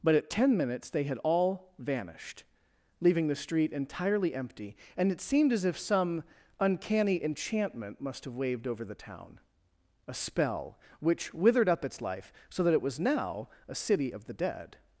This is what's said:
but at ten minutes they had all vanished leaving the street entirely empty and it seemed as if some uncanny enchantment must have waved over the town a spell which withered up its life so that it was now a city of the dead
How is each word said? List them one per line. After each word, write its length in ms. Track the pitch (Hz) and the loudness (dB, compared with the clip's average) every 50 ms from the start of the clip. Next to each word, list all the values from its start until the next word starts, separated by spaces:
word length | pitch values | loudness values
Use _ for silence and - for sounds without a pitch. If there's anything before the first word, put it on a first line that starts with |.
| - | 4
but 120 | 160 156 | 4 4
at 140 | 147 - - | 4 2 0
ten 280 | - 208 254 277 247 | 0 2 4 4 4
minutes 320 | 180 143 120 123 - - - | 4 2 0 -2 -4 -6 -4
they 140 | - 151 143 | -2 -2 0
had 140 | 139 135 - | 0 -2 0
all 540 | - 156 165 175 180 185 190 185 - - _ | 0 2 2 4 2 2 0 -2 -10 -20 _
vanished 680 | - 127 139 139 123 101 85 80 - - - - - - _ _ _ _ _ _ _ _ _ _ _ | -10 -4 -4 -4 -4 -4 -8 -12 -14 -16 -16 -16 -16 -20 _ _ _ _ _ _ _ _ _ _ _
leaving 280 | 170 175 175 165 160 | 4 4 4 4 2
the 80 | 151 143 | 0 0
street 360 | 143 - - 165 160 156 156 | -2 -4 -2 2 2 2 2
entirely 640 | - 143 139 135 - - 180 196 208 208 190 165 - | 0 -4 -4 -4 -4 -2 0 0 2 2 2 0 0
empty 420 | 131 131 120 - - 104 101 98 _ - - - | -2 -6 -8 -8 -10 -12 -12 -12 _ -20 -12 -2
and 140 | - 185 196 | 0 2 2
it 100 | 185 - | 2 0
seemed 320 | - - 269 294 302 277 240 | -2 2 4 4 6 4 4
as 120 | 208 180 | 2 2
if 120 | 185 160 | 0 -2
some 460 | - - - 214 190 180 175 165 160 151 - - - _ _ _ - | -2 -2 0 2 2 2 2 -2 -4 -6 -10 -20 -20 _ _ _ 2
uncanny 640 | 196 196 190 175 - - 214 214 208 202 190 175 - | 2 2 2 0 0 0 2 2 4 2 2 2 0
enchantment 760 | 156 151 - - - 220 214 208 190 - 117 107 101 107 _ | -2 -2 -4 -4 -2 0 0 0 -2 -4 -8 -8 -8 -10 _
must 240 | 135 135 127 - - | -8 -8 -8 -8 -10
have 100 | 135 117 | -10 -4
waved 320 | 123 135 127 127 117 113 | -2 -2 0 -2 -2 -2
over 180 | 127 117 104 117 | -4 -4 -4 -6
the 100 | 95 104 | -8 -10
town 440 | - - 107 95 90 90 85 - - _ _ _ _ _ _ _ _ _ _ _ _ _ | -12 -12 -14 -12 -12 -14 -16 -18 -20 _ _ _ _ _ _ _ _ _ _ _ _ _
a 60 | - 131 | -12 -10
spell 640 | - - - _ 180 151 127 107 82 67 67 - _ - - - _ | -8 -10 -4 _ 0 0 2 0 -4 -6 -8 -12 _ -20 -20 -16 _
which 340 | 151 160 170 - - - - | 0 0 2 2 -2 -12 -4
withered 360 | 160 175 226 220 247 220 180 | 4 4 4 6 6 2 2
up 160 | 170 - - | 2 0 -2
its 160 | 131 - - | -8 -6 -6
life 320 | 117 98 92 98 - - _ - - _ | -6 -4 -6 -6 -8 -18 _ -20 -20 _
so 140 | - - 175 | -4 2 4
that 100 | 170 160 | 4 4
it 80 | 147 | 4
was 180 | 113 139 123 135 | 2 0 -2 0
now 480 | 175 247 302 269 107 90 85 101 110 - - - _ | -2 0 0 0 -2 -4 -4 -6 -8 -10 -16 -20 _
a 80 | - - | -12 -10
city 360 | - - - 214 160 139 127 | -8 0 0 2 2 2 -4
of 140 | - 107 107 | -4 -8 -10
the 80 | - 110 | -12 -6
dead 440 | - 170 180 - 90 85 85 - - _ _ _ _ | -4 -4 -4 -4 -6 -12 -16 -18 -20 _ _ _ _